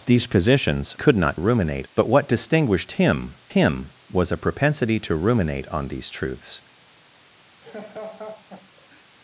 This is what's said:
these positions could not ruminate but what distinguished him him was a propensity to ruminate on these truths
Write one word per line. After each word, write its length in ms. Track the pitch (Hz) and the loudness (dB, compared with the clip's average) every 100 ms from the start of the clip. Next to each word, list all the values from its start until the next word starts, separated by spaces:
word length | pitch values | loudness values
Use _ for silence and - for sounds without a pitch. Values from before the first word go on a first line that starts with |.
these 220 | - 123 - | 4 2 4
positions 680 | 98 95 135 - 71 71 | 2 4 2 2 -2 -4
could 200 | - - | 2 4
not 240 | 113 76 | 4 2
ruminate 520 | 71 92 120 82 69 65 | 0 0 0 0 -4 -4
but 140 | - - | -2 2
what 200 | 131 - | 2 2
distinguished 640 | 120 - 160 139 92 - | -2 2 0 2 0 0
him 440 | - 175 73 65 - - | 0 2 2 -4 -14 -4
him 420 | 196 127 65 64 - - | 2 2 0 -8 -18 -4
was 220 | 92 87 | -2 0
a 40 | 85 | 0
propensity 640 | 92 - 143 147 113 110 | -4 0 -2 0 -2 -2
to 140 | - | -2
ruminate 520 | 80 95 123 80 69 64 | 0 2 2 0 -4 -6
on 200 | 78 67 | -6 -6
these 220 | 67 - | -8 -10
truths 520 | - 67 64 - - _ _ _ _ _ _ _ _ _ _ - 214 - 214 208 - 214 214 - 190 - - _ - - _ | -8 -8 -8 -12 -16 _ _ _ _ _ _ _ _ _ _ -18 -18 -16 -16 -16 -16 -18 -18 -20 -20 -20 -20 _ -20 -20 _